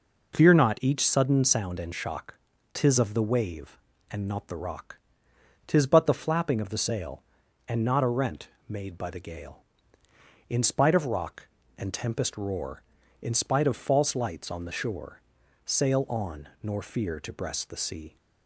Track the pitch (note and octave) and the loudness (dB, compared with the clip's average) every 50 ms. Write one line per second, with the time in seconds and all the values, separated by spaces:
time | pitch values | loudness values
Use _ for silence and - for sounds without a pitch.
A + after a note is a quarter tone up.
0 | _ _ _ _ _ _ - - D#3 F3 F3 D#3+ C3 A2 G#2+ - - C3 D3 - | _ _ _ _ _ _ 4 8 8 10 10 10 8 6 4 0 0 0 0 2
1 | - - - C#3 C3 C3 C#3 C3+ B2+ - - A#2+ G2+ F#2 F2+ E2+ E2+ E2+ E2+ - | 0 0 2 2 4 4 4 4 4 4 2 0 0 -2 -4 -6 -6 -6 -8 -8
2 | - F#2 D#2+ D2 - - - _ _ _ _ _ _ _ _ - - C#3+ C3 B2 | -6 -6 -6 -8 -10 -12 -20 _ _ _ _ _ _ _ _ 2 4 4 6 4
3 | A#2 G2+ G#2 A2+ A2 G#2 B2 B2 A2 F2+ E2 D2+ C#2 - - _ _ _ _ _ | 2 2 2 0 0 2 0 0 0 -2 -6 -10 -14 -16 -20 _ _ _ _ _
4 | _ _ - G2+ G2+ G2 G2+ G2+ - - F2+ D#2+ F2 F2 D#2+ - - _ - _ | _ _ -6 -4 -4 -4 -4 -6 -6 -8 -8 -6 -6 -8 -8 -10 -14 _ -20 _
5 | _ _ _ _ _ _ _ _ _ _ _ _ _ - - D#3 C#3 C3 - D#3+ | _ _ _ _ _ _ _ _ _ _ _ _ _ 0 2 2 4 6 6 6
6 | D#3 - C3 - - - D#3+ E3+ E3+ - C3 G#2+ G#2+ F#2 A2 G#2 - - A#2 G2+ | 6 6 0 0 -2 -2 -2 -2 0 0 -2 -2 -2 -4 -4 -4 -2 -2 -4 -4
7 | E2+ C#2+ C2 - _ _ _ _ _ _ _ _ _ - A#2 A#2 A2+ B2 B2+ C#3+ | -6 -8 -12 -14 _ _ _ _ _ _ _ _ _ -4 -2 -2 0 2 2 2
8 | C3+ B2 A#2+ B2+ C3+ A2 D#2 D2 - - _ _ _ - G#2 G#2 G2 G2 F2 F2 | 2 2 0 0 -2 -2 -4 -8 -16 -20 _ _ _ -10 -8 -8 -8 -10 -8 -8
9 | F#2 F2 F2 F2+ - E2+ E2 D2+ D2 C#2+ - - _ _ _ _ _ _ _ _ | -8 -8 -8 -8 -10 -10 -12 -12 -12 -14 -18 -20 _ _ _ _ _ _ _ _
10 | _ _ _ _ - - - _ _ _ A#2 A#2+ A#2+ - - - C3+ D#3 D#3+ F3+ | _ _ _ _ -20 -20 -20 _ _ _ -2 0 0 0 2 4 4 6 4 4
11 | D#3 B2+ A2 F#2 E2+ F2 _ - - _ _ _ _ _ _ - G#2 G2 - - | 0 0 -2 -2 -4 -6 _ -16 -20 _ _ _ _ _ _ -8 -6 -6 -6 -4
12 | - A#2 A2+ - A#2 - - G#2+ G2+ G2 F#2+ F2 C#2+ C2+ C2 - _ _ _ _ | -4 -4 -2 -2 -4 -4 -4 -4 -4 -4 -4 -4 -4 -8 -10 -12 _ _ _ _
13 | _ _ _ _ - A2+ A2+ - - - C3+ C#3 D3+ C#3+ A#2+ - - - C3+ C#3 | _ _ _ _ -8 -4 -4 -4 -2 0 0 2 2 2 0 0 0 2 2 2
14 | D3 - - C3 A#2+ G#2 E2+ D#2 - - F2+ F2+ F2 E2 - - - A#2+ G2 D#2+ | 2 2 -2 -4 -4 -4 -6 -10 -10 -10 -8 -8 -8 -8 -8 -6 -4 -4 -6 -6
15 | - - - - _ _ _ _ _ _ _ _ _ - - - D3 C3+ C3+ C3+ | -10 -14 -18 -20 _ _ _ _ _ _ _ _ _ -6 -2 0 2 2 2 2
16 | C3+ - A#2 A2 G2+ F2 D2+ D2 D2 - - _ - G#2 G#2 G#2 - - - B2 | 0 -2 -4 -4 -4 -6 -8 -12 -14 -18 -18 _ -6 -4 -4 -4 -6 -6 -4 -4
17 | G#2+ F2 D#2+ D#2 - - - - F#2+ D#2+ - - - _ - - - - - D#2+ | -2 -2 -4 -6 -8 -12 -10 -8 -8 -6 -6 -8 -8 _ -8 -8 -8 -8 -8 -10
18 | D#2 D#2 _ _ _ _ _ _ _ | -12 -14 _ _ _ _ _ _ _